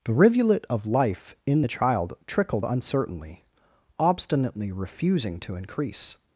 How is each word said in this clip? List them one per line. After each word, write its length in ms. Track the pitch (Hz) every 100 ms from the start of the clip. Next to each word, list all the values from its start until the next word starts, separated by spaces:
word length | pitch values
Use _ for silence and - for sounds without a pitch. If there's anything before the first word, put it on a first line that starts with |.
The 100 | -
rivulet 520 | 113 214 240 226 202 -
of 200 | 113 107
life 480 | 123 123 90 - -
in 160 | - 147
the 80 | 131
child 480 | - 123 110 87 - -
trickled 400 | - 196 107
uncertainly, 800 | - 127 - 139 123 87 78 85 _ _ _ _ _ -
obstinately 760 | 160 180 - 143 127 107 101
refusing 680 | 95 92 - 175 180 107 85
to 160 | -
increase. 640 | 90 98 - 143 - - - _